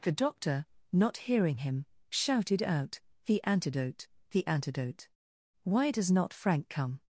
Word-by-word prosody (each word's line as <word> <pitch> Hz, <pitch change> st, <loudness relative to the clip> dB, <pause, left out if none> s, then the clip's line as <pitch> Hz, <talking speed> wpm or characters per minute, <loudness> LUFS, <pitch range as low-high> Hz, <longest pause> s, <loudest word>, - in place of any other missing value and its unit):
The 175 Hz, -, +2 dB
Doctor, 155 Hz, -, 0 dB, 0.3 s
not 205 Hz, +6 st, +4 dB
hearing 200 Hz, -, +2 dB
him, 135 Hz, +1 st, -3 dB, 0.2 s
shouted 220 Hz, -7 st, +2 dB
out: 155 Hz, -9 st, -2 dB, 0.3 s
"The 215 Hz, -3 st, +4 dB
antidote! 140 Hz, -10 st, -1 dB, 0.2 s
the 190 Hz, -3 st, +2 dB
antidote! 135 Hz, -4 st, -3 dB, 0.5 s
Why 250 Hz, +10 st, +3 dB
does 210 Hz, -8 st, +1 dB
not 185 Hz, -1 st, +4 dB
Frank 170 Hz, -6 st, 0 dB
come!" 135 Hz, -2 st, -4 dB
180 Hz, 135 wpm, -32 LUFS, 140-210 Hz, 0.5 s, not